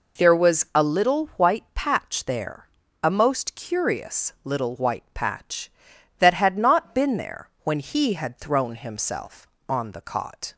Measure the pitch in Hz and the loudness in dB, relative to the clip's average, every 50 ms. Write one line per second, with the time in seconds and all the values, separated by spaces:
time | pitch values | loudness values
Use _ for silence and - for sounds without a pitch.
0 | _ _ _ - 175 170 170 170 175 175 165 156 - _ _ 156 151 151 151 185 | _ _ _ 4 6 6 6 8 6 4 4 4 -4 _ _ 2 2 2 2 2
1 | 214 247 277 302 311 294 - - 175 175 208 226 _ _ _ - - 294 269 - | 2 2 2 0 -2 -6 0 2 2 2 2 0 _ _ _ -6 -2 0 -2 -2
2 | - _ - - - - 127 117 98 - - - - _ _ _ _ _ _ _ | -2 _ -10 -8 -6 -4 -4 -4 -6 -8 -12 -16 -20 _ _ _ _ _ _ _
3 | - 160 185 208 226 262 269 - - - _ - - - 349 359 349 240 143 101 | 0 0 2 4 2 2 2 -2 -8 -10 _ -14 -8 -4 -4 -2 0 -2 -2 -4
4 | - - - - - - - _ _ 135 139 139 131 120 127 127 127 123 117 - | -6 -8 -8 -8 -8 -8 -10 _ _ -6 -4 -2 -2 -4 -4 -2 -2 -2 -2 -4
5 | _ _ _ - 120 101 104 - _ _ - - - - _ _ _ - - - | _ _ _ -4 -4 -4 -4 -6 _ _ -12 -12 -12 -14 _ _ _ -20 -20 -20
6 | _ _ _ _ 180 180 175 170 202 190 185 196 220 247 311 330 - - - 254 | _ _ _ _ 4 4 6 6 0 0 2 2 2 4 4 2 0 -2 -2 0
7 | 277 285 240 165 - 50 50 - - _ _ _ _ 156 156 147 139 - - 294 | 0 0 -2 -4 -6 -8 -12 -16 -18 _ _ _ _ -2 -2 -2 -4 -4 -2 0
8 | 294 254 196 151 147 120 123 _ - 151 147 135 131 117 113 113 - 120 107 104 | 0 0 0 -2 -6 -8 -10 _ -4 0 0 0 0 -2 -6 -10 -12 -10 -8 -6
9 | - - 95 67 50 - - - - _ _ _ _ - 135 127 113 107 92 82 | -6 -6 -6 -8 -8 -12 -20 -20 -20 _ _ _ _ -4 -2 -2 -2 -6 -10 -14
10 | _ - - 104 92 - - _ - - - | _ -6 -6 -6 -6 -6 -12 _ -14 -14 -12